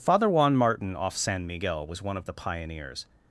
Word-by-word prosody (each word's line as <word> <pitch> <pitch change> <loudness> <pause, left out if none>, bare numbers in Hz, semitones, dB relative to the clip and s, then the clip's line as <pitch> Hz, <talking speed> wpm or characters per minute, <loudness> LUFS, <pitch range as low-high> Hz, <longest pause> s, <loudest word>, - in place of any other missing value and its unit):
Father 225 - +5
Juan 145 -7 +5
Martin 110 -6 +2
off 95 +1 -3
San 95 -2 -1
Miguel 85 -3 -4
was 85 +5 -10
one 100 -1 -5
of 95 - -9
the 90 - -8
pioneers. 80 -7 -8
95 Hz, 200 wpm, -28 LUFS, 85-105 Hz, -, Father